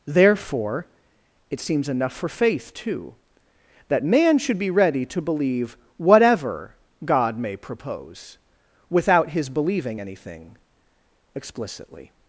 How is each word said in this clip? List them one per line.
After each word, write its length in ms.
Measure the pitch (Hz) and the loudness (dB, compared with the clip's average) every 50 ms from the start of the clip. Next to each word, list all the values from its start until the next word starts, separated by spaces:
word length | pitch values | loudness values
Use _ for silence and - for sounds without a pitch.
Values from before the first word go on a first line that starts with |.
| _ | _
Therefore 800 | - 143 180 185 202 208 - - - 147 123 107 104 113 156 175 _ _ _ _ _ _ _ _ _ _ _ _ _ | 0 4 6 6 6 6 4 -4 -6 -4 -4 -2 -4 -4 -6 -8 _ _ _ _ _ _ _ _ _ _ _ _ _
it 100 | 135 127 | -10 -8
seems 300 | - - 160 147 139 143 | -4 -2 -2 -2 0 -2
enough 240 | 131 127 131 131 - | -2 -2 -2 -2 -4
for 160 | - - 160 | -6 -8 -8
faith, 440 | - - 233 233 190 131 - - _ | -2 0 0 0 0 -2 -8 -12 _
too, 420 | - - 226 175 110 85 - - _ _ _ _ _ _ _ _ _ _ _ _ _ _ _ | -10 -6 -6 -6 -6 -8 -12 -18 _ _ _ _ _ _ _ _ _ _ _ _ _ _ _
that 140 | 143 123 127 | -2 0 2
man 340 | 156 214 294 330 330 311 | 2 4 4 6 4 4
should 200 | 277 - - 233 | 2 2 0 -2
be 120 | 180 202 190 | -2 -2 0
ready 360 | 175 202 196 170 139 135 127 | 2 4 4 4 2 -2 -4
to 160 | - - 185 | -4 -6 -6
believe 560 | 151 165 160 151 143 131 127 123 120 113 - _ _ _ _ | -4 -2 -2 0 0 -2 0 -2 -4 -6 -8 _ _ _ _
whatever 800 | - 165 175 208 220 233 233 233 175 143 117 90 76 85 107 - _ _ _ _ _ 160 | -2 4 6 6 8 8 6 4 2 -2 -8 -8 -8 -12 -16 -20 _ _ _ _ _ -2
God 340 | 151 156 131 120 117 110 | 0 2 2 2 0 -2
may 200 | 113 120 107 98 | -4 -6 -6 -6
propose, 800 | 95 - - 123 113 - 135 107 76 67 76 87 - - - - _ _ _ _ _ _ _ _ _ _ _ | -8 -10 -12 -12 -12 -10 -10 -10 -10 -12 -16 -18 -20 -20 -20 -20 _ _ _ _ _ _ _ _ _ _ _
without 420 | 170 175 165 202 180 170 156 156 | -2 0 4 4 4 4 4 2
his 180 | 147 170 147 131 | -4 -4 -4 -2
believing 520 | 131 151 147 175 202 185 131 120 110 110 | -4 -2 -2 0 -2 -2 -4 -6 -8 -8
anything 580 | 101 98 95 - - 98 85 80 82 85 104 _ _ _ _ _ _ _ _ _ _ _ _ _ _ _ _ | -10 -12 -14 -14 -14 -16 -16 -16 -18 -20 -20 _ _ _ _ _ _ _ _ _ _ _ _ _ _ _ _
explicitly. 800 | 139 - - _ 131 110 98 - - - _ - 76 67 - _ _ _ | -14 -14 -12 _ -10 -10 -10 -10 -16 -18 _ -18 -20 -20 -20 _ _ _